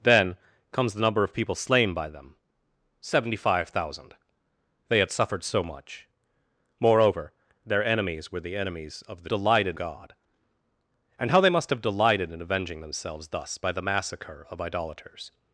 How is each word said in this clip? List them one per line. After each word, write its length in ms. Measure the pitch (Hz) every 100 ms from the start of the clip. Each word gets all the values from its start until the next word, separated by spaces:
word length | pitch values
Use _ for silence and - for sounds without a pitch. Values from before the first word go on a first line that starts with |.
"Then, 320 | 120 117 92 90 _ _ _
comes 220 | - 120
the 60 | 101
number 220 | 110 104
of 100 | 101
people 200 | - 110
slain 400 | 90 - 127 107
by 160 | 85 78
them 260 | 76 67 _ _ _ _ _ _ _
seventy 340 | - 151 117
five 340 | 110 110 92 85
thousand. 460 | 98 80 71 - - _ _ _ _ _ _ _
They 100 | 113
had 140 | 92
suffered 320 | - 110 95
so 200 | - 107
much! 440 | 87 71 - - _ _ _ _ _ _ _ _
Moreover, 540 | 117 110 110 87 76 _ _ _ 110
their 160 | 101
enemies 480 | 113 113 95 80 -
were 80 | 90
the 180 | 85 98
enemies 460 | 95 85 78 -
of 180 | - 90
the 80 | 85
delighted 520 | 107 104 113 95
God. 400 | 82 85 78 101 _ _ _ _ _ _ _ _ _ _ -
And 120 | 120
how 100 | 180
they 100 | 190
must 200 | 175 -
have 100 | 127
delighted 520 | 110 101 113 104 85
in 100 | 82
avenging 400 | 85 95 90 80
themselves 460 | 78 - 87 78 78
thus 280 | 82 76 -
by 160 | 92
the 80 | 90
massacre 680 | 95 98 - - - 73 -
of 100 | 85
idolaters! 720 | 85 90 80 76 - - - _ _